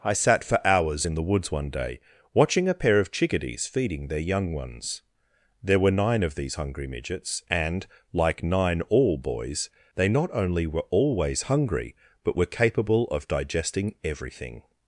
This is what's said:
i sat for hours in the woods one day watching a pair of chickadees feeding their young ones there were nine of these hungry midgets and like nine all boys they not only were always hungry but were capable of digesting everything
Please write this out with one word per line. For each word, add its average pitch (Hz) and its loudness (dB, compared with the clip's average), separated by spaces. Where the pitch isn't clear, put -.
i 104 2
sat 110 4
for - 0
hours 82 4
in 82 -2
the 80 -2
woods 98 0
one 71 -2
day 64 -6
watching 180 4
a 180 0
pair 104 4
of 92 -2
chickadees 69 -2
feeding 82 -4
their 78 -4
young 95 -2
ones 64 -8
there 98 4
were 95 6
nine 104 2
of 80 -2
these 69 -6
hungry 69 -6
midgets 65 -8
and 85 -2
like 80 2
nine 90 0
all 107 2
boys 62 -6
they 92 2
not 139 0
only 87 0
were 78 -4
always 92 2
hungry 101 -2
but - 0
were 87 2
capable 113 0
of 73 -4
digesting 82 -4
everything 62 -8